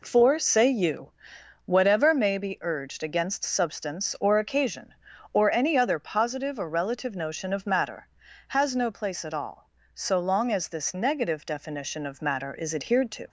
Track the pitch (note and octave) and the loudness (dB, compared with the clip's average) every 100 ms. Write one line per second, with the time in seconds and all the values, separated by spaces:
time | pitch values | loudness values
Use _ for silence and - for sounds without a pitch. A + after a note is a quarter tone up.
0 | - A#3+ A#3+ D#4+ - A3 B3+ A#3+ E3+ B2+ | 4 6 6 4 2 4 4 4 0 -2
1 | C3+ _ - - - _ - F3+ F#3+ G#3+ | -12 _ -20 -20 -20 _ 2 4 6 6
2 | D4+ D4+ G3+ G3 G3 - F3 D3+ C#3 - | 6 4 2 0 -4 -4 -4 -4 -4 -8
3 | D#3 E3 F3 - - - E3 - D3 E3 | -2 0 -2 -4 -4 0 -2 -2 -8 -6
4 | - - G3+ G#3 G#3+ C#4 C4 C3 - _ | -6 0 2 2 2 0 -2 -4 -16 _
5 | - - - G#3+ G#3+ A3 C#4+ C#4+ A#3+ E3 | -20 -20 -2 2 4 2 2 2 2 0
6 | - G#3 A#3 B3+ C#4 C4 E3 E3 G3 A#3+ | -2 0 0 -2 -6 -4 -2 -2 -2 -4
7 | B3 F#3+ D#3 D#3+ F#3 G3 G3+ F#3 C#3 G2 | -6 -4 -6 -4 -4 -4 0 0 0 -4
8 | - _ - - _ C4+ C#4+ B3+ A#3+ - | -18 _ -20 -20 _ 0 0 0 -2 -2
9 | G3+ F3+ D#3+ D3+ A#2+ - _ _ _ - | -6 -6 -6 -6 -6 -10 _ _ _ -12
10 | - F#3 F3+ F#3+ A#3+ G3+ - D#3+ - F#3 | -2 0 2 0 2 -2 -4 -6 -6 -2
11 | A#3+ D4+ F#3+ D3+ - D3 - D3 C#3 D#3 | -2 0 -2 -4 -4 -6 -6 -8 -6 -6
12 | C#3+ C#3 D3+ C3+ C#3 - D#3+ D#3 - B3 | -8 -4 -4 -2 -6 -6 -6 -6 0 0
13 | B3 - - | 0 -6 -12